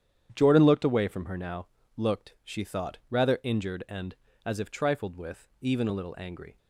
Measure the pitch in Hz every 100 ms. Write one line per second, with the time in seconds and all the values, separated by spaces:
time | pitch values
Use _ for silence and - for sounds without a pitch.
0 | _ _ _ - 139 151 151 147 143 120
1 | 101 95 85 90 90 87 - _ _ -
2 | 110 98 - _ - - 98 98 87 -
3 | _ 120 127 127 123 113 95 92 - 98
4 | 92 - _ _ 113 107 101 - 147 143
5 | 98 87 85 87 _ _ 127 127 113 98
6 | 90 - 90 87 82 _